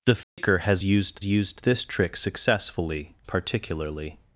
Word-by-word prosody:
The 125 - +7
faker 100 -2 0
has 95 +2 +2
used 100 0 +1
used 100 -1 -1
this 125 -1 +3
trick - - -1
successfully 80 -1 0
particularly. 75 -1 -4
95 Hz, 125 wpm, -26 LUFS, 80-100 Hz, -, The